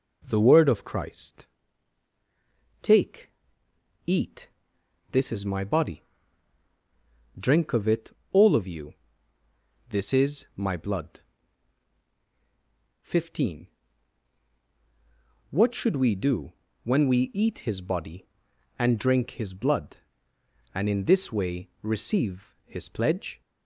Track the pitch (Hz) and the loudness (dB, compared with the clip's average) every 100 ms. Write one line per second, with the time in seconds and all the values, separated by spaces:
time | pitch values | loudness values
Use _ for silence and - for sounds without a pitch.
0 | _ _ - 107 110 160 147 113 - 101 | _ _ -4 2 6 6 6 0 -4 -6
1 | 78 - - - - _ _ _ _ _ | -6 -8 -10 -10 -20 _ _ _ _ _
2 | _ _ _ _ _ _ _ _ - 214 | _ _ _ _ _ _ _ _ 4 4
3 | 123 - - _ _ _ _ _ _ _ | 4 -10 -20 _ _ _ _ _ _ _
4 | - 101 - - - _ _ _ _ _ | -2 0 -2 -8 -20 _ _ _ _ _
5 | _ 131 - 104 98 98 101 156 139 80 | _ -2 -2 -4 -4 -4 -2 -2 -2 -8
6 | _ _ _ _ _ _ _ _ _ _ | _ _ _ _ _ _ _ _ _ _
7 | _ _ _ 104 123 160 160 113 104 113 | _ _ _ -6 0 2 2 -2 0 -2
8 | - _ _ 190 214 135 92 82 73 - | -4 _ _ 4 4 4 -2 -10 -12 -16
9 | _ _ _ _ _ _ _ _ _ 101 | _ _ _ _ _ _ _ _ _ -4
10 | - 131 139 143 - - 98 90 101 98 | 0 2 0 -2 -10 -6 -4 -4 -4 -6
11 | 80 - _ _ _ _ _ _ _ _ | -6 -20 _ _ _ _ _ _ _ _
12 | _ _ _ _ _ _ _ _ _ _ | _ _ _ _ _ _ _ _ _ _
13 | - 170 - - 117 78 95 _ _ _ | -4 -4 -4 -4 -4 -4 -16 _ _ _
14 | _ _ _ _ _ _ _ _ _ _ | _ _ _ _ _ _ _ _ _ _
15 | _ _ _ _ _ 139 240 - 233 147 | _ _ _ _ _ 0 0 0 -2 2
16 | 127 95 135 101 71 _ _ _ 117 139 | 0 2 0 -2 -6 _ _ _ -2 2
17 | 139 127 127 190 220 - - 95 92 90 | 4 2 0 0 -2 -2 -6 -6 -4 -6
18 | 80 98 _ _ _ _ _ - 123 110 | -6 -16 _ _ _ _ _ -2 0 2
19 | 127 131 120 - 101 95 127 131 78 - | 2 0 -2 -6 -8 -4 -2 -2 -4 -20
20 | _ _ _ _ _ _ _ 95 101 101 | _ _ _ _ _ _ _ -4 -2 0
21 | 101 190 - 107 90 87 92 _ 107 110 | 2 2 2 -2 -2 -4 -10 _ -4 -2
22 | - 208 110 92 - _ _ 92 - - | 0 0 -2 -6 -18 _ _ -8 -8 -2
23 | 117 190 - - _ _ | -2 -2 -8 -16 _ _